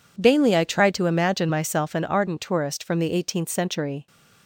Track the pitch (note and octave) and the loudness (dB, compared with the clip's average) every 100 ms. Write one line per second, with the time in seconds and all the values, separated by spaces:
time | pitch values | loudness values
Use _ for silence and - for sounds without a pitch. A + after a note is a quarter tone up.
0 | _ - G#3 D4 C4+ F3 E3 - G3+ F#3 | _ 2 4 6 4 4 2 2 2 4
1 | F3 E3 F3 F#3+ E3 D#3 D#3+ D#3+ D3+ D#3+ | 0 2 0 0 -2 -2 -2 -4 -2 -4
2 | D#3+ G3 G3 D#3+ - E3+ C#3+ - - E3+ | -2 -2 -2 -6 -4 -2 -2 -6 -4 -2
3 | E3 F3+ - F3+ E3 - F3+ - D3 C#3 | 0 -2 -2 -4 -4 -4 -4 -4 -4 -6
4 | - _ _ _ | -12 _ _ _